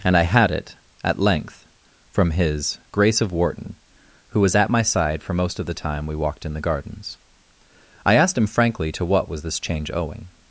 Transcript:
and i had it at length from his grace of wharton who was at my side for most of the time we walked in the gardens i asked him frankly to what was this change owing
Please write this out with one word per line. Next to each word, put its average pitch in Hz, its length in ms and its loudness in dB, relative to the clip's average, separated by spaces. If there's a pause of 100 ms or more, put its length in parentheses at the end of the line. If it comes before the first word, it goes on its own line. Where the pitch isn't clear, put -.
and 90 140 4
i 85 60 4
had 95 280 4
it - 240 -6 (280)
at - 160 -2
length 90 480 -2 (420)
from 87 220 2
his 78 480 -2 (120)
grace 104 300 2
of 101 100 -2
wharton 87 440 -2 (540)
who 107 100 0
was 98 160 4
at 104 140 4
my 117 120 2
side 80 400 0
for - 120 -6
most 90 260 -2
of 87 60 -4
the 82 80 -4
time 76 340 -6
we 78 80 -4
walked 76 300 -4
in 78 80 -4
the 76 80 -6
gardens - 560 -6 (880)
i 104 100 6
asked 170 220 4
him 110 100 2
frankly 110 460 0
to 90 120 -4
what 90 240 2
was 78 140 -6
this 80 160 -6
change 78 340 -4
owing 82 340 -6 (240)